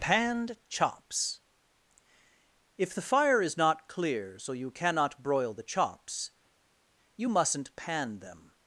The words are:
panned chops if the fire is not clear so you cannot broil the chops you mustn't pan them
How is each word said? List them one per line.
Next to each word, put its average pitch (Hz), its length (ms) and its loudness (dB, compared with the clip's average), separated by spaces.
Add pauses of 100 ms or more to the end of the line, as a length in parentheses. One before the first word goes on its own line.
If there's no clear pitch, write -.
panned 233 560 0 (100)
chops - 720 -2 (1300)
if 180 200 -2
the 196 80 -6
fire 277 360 4
is 170 160 0
not 160 320 2
clear 107 520 -4
so - 120 -10
you 127 200 -6
cannot 160 500 0
broil 131 320 0
the 110 80 -10
chops - 680 -4 (840)
you 240 140 -2
mustn't 156 480 2
pan 135 440 -4
them 85 320 -18 (160)